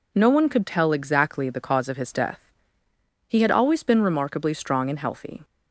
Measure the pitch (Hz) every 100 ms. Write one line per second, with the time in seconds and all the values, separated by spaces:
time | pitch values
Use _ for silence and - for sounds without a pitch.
0 | _ 196 226 285 311 247 190 175 160 151
1 | 135 147 143 - 131 123 - 135 127 135
2 | 123 - 123 - _ _ _ _ _ _
3 | _ _ _ 226 220 220 269 320 - 226
4 | 202 156 139 147 156 156 - 131 131 147
5 | 143 - - - 151 _ _